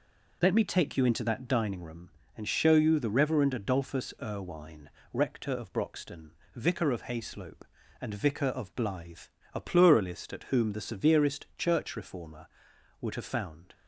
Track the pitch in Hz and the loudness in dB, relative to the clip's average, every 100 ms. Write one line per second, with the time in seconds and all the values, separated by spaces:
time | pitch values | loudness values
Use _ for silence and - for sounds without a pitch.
0 | _ _ _ _ 101 101 107 - 151 - | _ _ _ _ 4 4 2 2 2 2
1 | 127 113 110 110 127 123 107 92 82 82 | 2 2 0 -2 0 0 0 -4 -8 -12
2 | 87 - _ - 104 - 160 160 156 156 | -16 -20 _ -10 -6 2 6 6 6 2
3 | 120 113 147 160 139 127 98 131 135 135 | 2 2 2 4 2 0 0 0 0 -6
4 | - - 117 104 90 78 78 78 73 _ | -6 -8 -6 -6 -6 -8 -10 -14 -18 _
5 | - 120 139 - - 123 110 117 101 - | -8 -2 -2 -2 -6 -6 -4 -4 -4 -6
6 | - 85 78 _ - 123 135 175 160 120 | -14 -14 -16 _ -16 -2 -2 0 0 0
7 | - 120 - - 87 - - _ - - | -2 -6 -6 -10 -12 -14 -20 _ -20 -10
8 | 123 104 139 139 135 127 107 - 110 92 | -8 0 0 2 -2 -2 -6 -2 -2 -4
9 | 85 82 - _ _ 113 - 175 180 123 | -12 -16 -20 _ _ -10 0 6 8 8
10 | 92 87 - 95 - 127 110 104 - 101 | 4 -6 -10 -12 0 0 2 -2 -8 0
11 | 151 160 147 143 - - 170 170 - 117 | 4 4 2 -2 -14 -6 0 0 -2 -10
12 | - 90 80 78 78 _ _ _ _ _ | -10 -10 -10 -14 -18 _ _ _ _ _
13 | 113 101 - 123 92 78 87 - | -6 -6 -6 -6 -6 -12 -20 -20